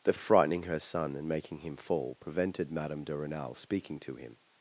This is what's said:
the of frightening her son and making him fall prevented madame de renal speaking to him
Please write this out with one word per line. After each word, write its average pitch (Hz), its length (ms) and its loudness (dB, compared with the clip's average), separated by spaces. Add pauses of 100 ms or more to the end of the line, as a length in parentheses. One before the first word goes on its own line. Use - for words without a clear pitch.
the 95 100 4
of - 80 -4
frightening 85 420 6
her 85 160 -2
son 73 380 -2
and 76 100 -6
making 78 320 -2
him 76 160 -8
fall 65 460 -2
prevented 85 500 -2
madame 76 320 -4
de 73 140 -4
renal 73 380 -4
speaking 87 440 -4
to 67 160 -10
him 60 220 -14 (240)